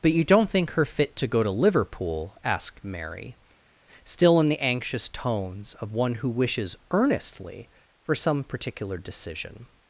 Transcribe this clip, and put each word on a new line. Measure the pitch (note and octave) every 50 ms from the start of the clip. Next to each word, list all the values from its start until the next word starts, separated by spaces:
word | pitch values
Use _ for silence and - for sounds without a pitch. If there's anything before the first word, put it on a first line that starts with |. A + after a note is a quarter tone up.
"But | - D#3+ D#3
you | E3 D#3+
don't | - F#3+ A3 A3
think | F#3+ - F#3+ F3 -
her | - E3 D3+
fit | - - - D3 - -
to | - C3+
go | A#2 B2+ A#2 G#2+
to | G#2
Liverpool?" | F#2+ G#2+ D3+ G#3+ F#3 C#3 G2 - - - F#2 E2+ D#2+ D#2 D#2 F#2+ - - -
asked | B2+ G2+ F2+ - - - - -
Mary, | G2+ F#2 E2+ D#2+ D#2+ E2 F#2+ G#2+ B2 B2+ _ _ _ _ _ _ _ _ _ _ _ - - _
still | - - - F3 E3+ E3+ E3
in | D#3+ D3+
the | D3+ -
anxious | C#3+ B2+ B2 B2 - - - A#2+ - -
tones | - - - B2 A2+ G#2 F#2+ F#2 F#2 G2+ G2+ - -
of | - A2 G#2
one | G#2+ A2+ B2 B2 A#2
who | G#2 A2 B2+
wishes | A2+ B2 B2+ A#2 - B2 G#2 F2+ - - _ _
earnestly | - G3 B3 C#4+ F#3 G2 - - - - F#2 F2 - - - _ _ _ _ _ _ _
for | _ - D3+
some | - - E3 D3 C#3+ C3+
particular | - - B2 - B2 - - G#2+ F#2+ F#2+
decision. | E2+ F2+ - - - - E2+ D#2 - - F2+ - G#2+ A#2+ - _ _ _